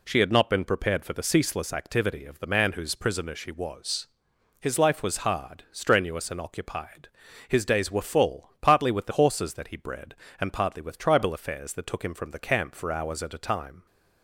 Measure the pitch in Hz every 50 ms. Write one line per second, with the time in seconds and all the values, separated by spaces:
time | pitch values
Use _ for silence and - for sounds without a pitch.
0 | _ - - 123 104 92 113 117 113 - 101 95 90 - 98 - - 107 98 87
1 | - - 85 - - - - 160 139 - - 90 80 - - 73 - - - 117
2 | 104 101 85 78 69 71 71 - - - 98 104 107 98 - 90 82 76 - _
3 | - 117 95 92 82 82 73 - - - 80 82 87 80 69 - - - - -
4 | - _ _ _ _ _ _ _ _ _ _ _ - 143 123 160 156 156 143 -
5 | - 98 - - - 110 98 76 65 65 80 - - _ _ - - - 113 98
6 | 90 85 80 82 - - 90 87 85 - - - - - - 80 76 - - -
7 | - - _ _ - - - - - _ - 123 104 - 113 104 95 87 98 101
8 | - - - 160 117 76 64 69 - _ _ _ - 147 151 143 143 127 110 101
9 | - - - - 147 143 - - 92 78 - - 80 - - 78 _ 69 65 65
10 | - - - _ - - - - 98 98 - - 101 92 - 87 78 80 - _
11 | - 165 156 135 104 92 80 - - - 78 69 69 67 - - 87 - - -
12 | - 90 85 - - 76 - - - - 135 113 82 69 - - - 85 80 80
13 | 80 78 80 76 85 78 - 80 - - 110 90 71 67 67 - _ _ _ _
14 | _ _ _ _